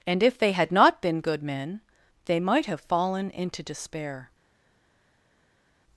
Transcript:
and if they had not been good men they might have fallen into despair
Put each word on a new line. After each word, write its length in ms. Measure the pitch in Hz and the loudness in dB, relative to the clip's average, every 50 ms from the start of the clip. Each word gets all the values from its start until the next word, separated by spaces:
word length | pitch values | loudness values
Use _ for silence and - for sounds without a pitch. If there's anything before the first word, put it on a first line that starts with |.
| _ | _
and 180 | 175 180 185 214 | -2 0 4 4
if 140 | - - | 2 4
they 140 | - 226 208 190 | 4 0 2 4
had 200 | 180 170 - | 2 0 2
not 300 | 180 196 226 302 226 - | 6 6 6 6 4 2
been 200 | - 175 165 165 | -2 -2 -2 0
good 220 | 160 165 156 147 147 | -2 -2 -2 -2 -4
men 380 | 147 139 135 139 156 190 214 _ _ _ _ _ _ _ _ _ | -6 -6 -6 -6 -8 -10 -12 _ _ _ _ _ _ _ _ _
they 140 | - 170 170 | -2 0 0
might 280 | 180 190 226 302 311 | 2 2 2 0 0
have 140 | - 170 147 | -2 -6 -8
fallen 500 | - - 185 170 180 185 190 190 196 190 | -2 -2 0 0 2 0 -2 -4 -4 -6
into 320 | - - 180 180 - - 156 | -6 -6 -6 -6 -6 -10 -12
despair 640 | - 147 - - - - 160 151 147 139 131 127 _ _ _ _ _ _ _ _ _ _ _ _ _ _ _ _ _ _ _ _ _ _ _ _ _ _ _ _ _ _ _ _ _ _ | -12 -12 -12 -12 -10 -10 -8 -8 -8 -8 -10 -14 _ _ _ _ _ _ _ _ _ _ _ _ _ _ _ _ _ _ _ _ _ _ _ _ _ _ _ _ _ _ _ _ _ _